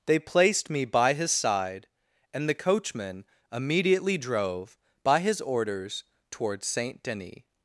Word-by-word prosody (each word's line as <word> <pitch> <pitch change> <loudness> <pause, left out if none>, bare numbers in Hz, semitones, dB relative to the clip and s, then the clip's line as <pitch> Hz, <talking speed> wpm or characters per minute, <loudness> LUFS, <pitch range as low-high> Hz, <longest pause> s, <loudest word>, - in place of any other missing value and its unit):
They 155 +1 +5
placed 180 +5 +4
me 140 -4 -2
by 120 +2 +4
his 165 +3 -1
side, 95 -8 0 0.5
and 150 +4 -4
the 150 - +2
coachman 110 - -2 0.3
immediately 185 +9 +2
drove, 100 -6 -4 0.3
by 140 +3 +5
his 215 +2 0
orders, 105 -6 -4 0.3
towards 100 -1 -5
Saint 120 +2 -3
Denis. 95 -5 -9
130 Hz, 135 wpm, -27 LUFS, 100-165 Hz, 0.5 s, They